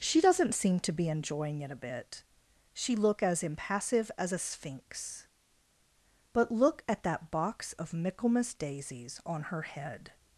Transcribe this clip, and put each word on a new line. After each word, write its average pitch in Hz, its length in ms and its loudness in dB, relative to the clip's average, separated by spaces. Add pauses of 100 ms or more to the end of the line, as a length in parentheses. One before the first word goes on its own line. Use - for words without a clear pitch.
She - 160 4
doesn't 349 360 6
seem 180 240 2
to - 120 0
be 165 180 0
enjoying 151 520 -4
it 139 80 -8
a 143 60 -10
bit, 123 480 -10 (500)
she - 220 0
look 208 260 4
as 180 220 4
impassive 202 760 0
as 180 140 -2
a 180 80 -2
sphinx. - 880 -10 (1040)
But 233 220 4
look 262 340 4
at 208 160 -2
that 165 280 -2
box 170 420 -2
of - 200 -8
Michaelmas 233 600 0
daisies 135 720 -8
on 156 180 -6
her 156 200 -6
head. 139 500 -12 (240)